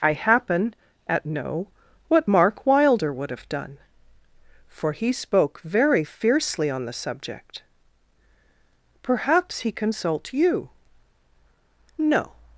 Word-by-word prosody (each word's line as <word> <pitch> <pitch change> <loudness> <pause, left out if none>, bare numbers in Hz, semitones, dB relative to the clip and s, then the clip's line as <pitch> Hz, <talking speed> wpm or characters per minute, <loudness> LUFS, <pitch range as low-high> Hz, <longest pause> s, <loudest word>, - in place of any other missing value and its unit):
I 155 0 +4
happen 220 - +2 0.3
at - - -1
know 155 +5 -5 0.4
what 325 -7 +4
Mark 195 +1 +4
Wylder 270 - +4
would 140 +1 -7
have 125 - -11
done 140 -1 -8 0.9
for 155 -1 -4
he 230 +10 -1
spoke 190 - 0
very 210 - +2
fiercely 230 - 0
on 130 -2 -5
the 120 - -9
subject - - -9 1.4
perhaps 310 +9 +1
he 230 - -2
consult 210 - -3
you?' 345 +8 +1 1.3
'No.' 305 -1 0
210 Hz, 110 wpm, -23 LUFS, -, 1.4 s, I